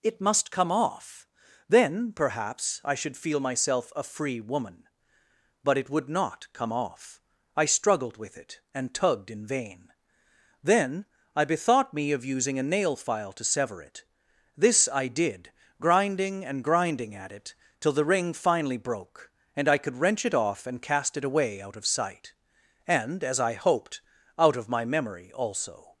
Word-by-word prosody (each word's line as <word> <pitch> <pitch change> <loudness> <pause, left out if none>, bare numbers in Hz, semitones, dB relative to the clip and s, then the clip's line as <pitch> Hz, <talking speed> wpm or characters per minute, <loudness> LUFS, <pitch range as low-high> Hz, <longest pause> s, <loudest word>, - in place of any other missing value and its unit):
It 220 0 -1
must 210 +2 +3
come 180 -2 +1
off. 230 +4 -2 0.4
Then, 230 -1 +5
perhaps, 145 -9 -2
I 140 0 0
should 140 0 -5
feel 150 +1 -2
myself 130 -1 0
a - - -4
free 135 -6 -5
woman. 115 -6 -6 0.8
But 140 -1 +3
it 135 -1 -3
would 155 0 -2
not 190 +4 -3
come 115 -1 -5
off. 120 -4 -7 0.3
I - - +4
struggled - - +3
with - - -14
it - - -17
and 130 -2 -6
tugged 165 - +1
in 105 -2 -12
vain; 105 -8 -7 0.7
then 165 +10 +3 0.3
I 150 0 +3
bethought 235 - +3
me 145 -1 -2
of 130 -3 -3
using 135 0 -1
a 130 +2 -2
nail 190 -4 +1
file 105 -5 -5
to - - -15
sever - - +1
it. - - -18 0.5
This 235 -1 +8
I 135 -2 -1
did, 125 - -2 0.3
grinding 190 +2 +2
and 135 -2 -6
grinding 155 -8 +1
at 95 0 -14
it 100 - -14 0.3
till 150 - +3
the 150 +1 +1
ring 175 -1 +2
finally 160 -7 +1
broke, 115 -4 -9 0.2
and 145 +1 -2
I 145 -1 +7
could 125 - -7
wrench 195 - +2
it 240 - 0
off 100 -1 0
and 125 -1 -8
cast 145 +2 0
it 145 - -4
away 135 -8 0
out 100 0 -14
of 110 - -13
sight - - -1 0.5
and, 170 +7 0
as 130 0 0
I 115 -2 +1
hoped, - - 0 0.4
out 160 -3 +7
of 120 -3 -7
my 120 -1 -2
memory 100 - -3
also. - - -5
140 Hz, 170 wpm, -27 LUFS, 120-170 Hz, 0.8 s, This